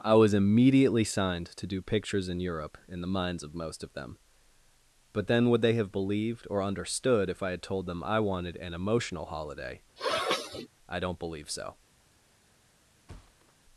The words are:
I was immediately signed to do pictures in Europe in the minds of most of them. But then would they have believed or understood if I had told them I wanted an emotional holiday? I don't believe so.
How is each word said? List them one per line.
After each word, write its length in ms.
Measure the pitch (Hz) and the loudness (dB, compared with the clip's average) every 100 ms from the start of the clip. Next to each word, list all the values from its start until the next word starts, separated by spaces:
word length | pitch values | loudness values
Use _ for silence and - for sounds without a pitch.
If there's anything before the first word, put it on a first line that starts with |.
I 120 | 107 | 6
was 180 | 110 110 | 8 8
immediately 680 | 101 98 110 131 135 135 113 | 6 6 8 8 8 6 4
signed 420 | 107 - 95 87 85 - | 0 0 0 -2 -6 -12
to 100 | 95 | -6
do 160 | 95 | -6
pictures 480 | - 107 - 101 92 | -2 -4 -2 -4 -2
in 100 | 90 | -4
Europe 380 | 90 80 80 - - | -4 -6 -10 -14 -14
in 140 | 87 | -10
the 120 | 87 | -4
minds 300 | 95 90 87 | -2 -2 -6
of 100 | 73 | -10
most 300 | 82 80 - | -10 -10 -10
of 80 | 80 | -14
them. 260 | - 65 - _ _ _ _ _ _ _ _ _ | -12 -14 -16 _ _ _ _ _ _ _ _ _
But 160 | 110 95 | -6 2
then 220 | 120 120 | 4 6
would 100 | 117 | 6
they 140 | 117 | 4
have 180 | 117 101 | 2 0
believed 560 | 98 98 104 113 117 - | -2 0 0 -2 -6 -4
or 140 | 98 | -2
understood 640 | 98 95 87 - 131 113 92 | -2 -4 -6 -4 2 2 2
if 140 | 87 | -2
I 80 | 95 | -4
had 120 | 90 | -6
told 240 | - 98 90 | -6 -6 -4
them 160 | 87 | -6
I 180 | 82 110 | -2 0
wanted 360 | 104 92 87 85 | 0 -2 -6 -10
an 160 | 87 | -10
emotional 540 | 85 98 117 - 82 - | -6 0 0 0 -8 -8
holiday? 560 | 80 76 71 64 - _ - 554 640 - - - - - _ - | -8 -8 -10 -12 -12 _ -8 -4 -2 -2 -4 -6 -14 -16 _ -10
I 100 | 90 | -6
don't 220 | 90 87 | -6 -6
believe 280 | 85 78 73 | -8 -10 -10
so. 280 | - 50 - _ _ _ _ _ _ _ _ _ _ _ _ _ - - _ _ _ _ | -10 -10 -14 _ _ _ _ _ _ _ _ _ _ _ _ _ -20 -20 _ _ _ _